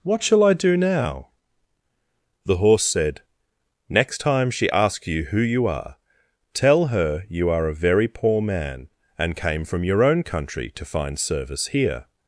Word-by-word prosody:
What 220 +5 -1
shall 220 -1 +6
I 200 -1 +7
do 180 0 +2
now?" 175 - -1 1.2
The 95 - +1
horse 105 +3 +5
said, 75 -2 0 0.7
"Next - - +2
time 135 -4 +1
she 120 - -1
asks 100 -5 0
you 80 -1 -3
who 105 +2 -1
you 120 +1 +1
are, - - -7 0.6
tell 145 +6 +4
her 90 - -2
you 85 -1 -2
are 80 -1 0
a 80 - -3
very 90 +7 +2
poor 110 -2 0
man, 75 -11 -6 0.3
and 85 0 -2
came 80 -1 -4
from 90 +1 -5
your 95 +2 +2
own 155 +5 +3
country 80 - -7
to - - -13
find 75 -1 -6
service - - -3
here." - - -2
100 Hz, 165 wpm, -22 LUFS, 80-135 Hz, 1.2 s, I